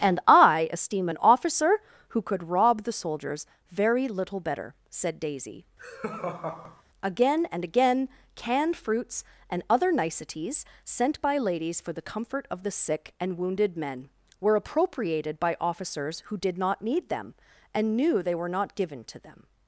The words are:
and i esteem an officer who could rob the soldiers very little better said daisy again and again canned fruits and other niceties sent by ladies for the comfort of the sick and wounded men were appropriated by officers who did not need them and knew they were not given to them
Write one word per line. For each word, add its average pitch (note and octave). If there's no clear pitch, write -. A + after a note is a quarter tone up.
and F#3
i E3+
esteem F#3
an D#3+
officer D#4
who A3
could E3+
rob G#3+
the A#3
soldiers D3+
very A#3
little F#3+
better C#3+
said D#3+
daisy C#3
again C4
and E3+
again B3+
canned D4
fruits -
and F3
other C4
niceties F3
sent -
by C#4+
ladies E3+
for E3
the D#3+
comfort -
of F#3
the G3
sick -
and F#3
wounded F#3
men C#3
were G#3+
appropriated E3+
by E3+
officers E3
who G#3
did F3+
not F#3+
need C4
them A2
and A3
knew B3+
they F3
were F3
not F3+
given D3+
to -
them -